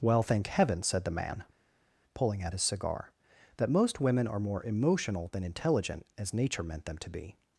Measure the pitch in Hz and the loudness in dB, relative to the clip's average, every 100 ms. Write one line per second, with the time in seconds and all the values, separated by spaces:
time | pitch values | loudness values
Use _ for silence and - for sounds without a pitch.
0 | 117 117 110 110 98 - 160 87 - 95 | 6 4 4 0 2 2 4 2 0 0
1 | 90 85 - 110 - _ _ _ _ _ | -2 -4 -4 -8 -12 _ _ _ _ _
2 | _ - 120 101 90 92 - 95 85 82 | _ -2 0 0 -4 -2 -2 -2 -2 -4
3 | - _ _ - - - 120 165 233 - | -8 _ _ -20 -20 -2 2 4 4 2
4 | 135 123 117 104 104 101 117 107 143 185 | 2 2 2 0 -2 -2 -2 2 2 2
5 | - 95 85 98 90 - 165 135 90 - | 0 -4 -4 -4 -4 -2 0 0 0 -8
6 | - - 104 110 131 - 82 80 80 80 | -12 -10 -4 0 0 -2 -6 -6 -8 -10
7 | - 87 78 - _ | -10 -10 -12 -18 _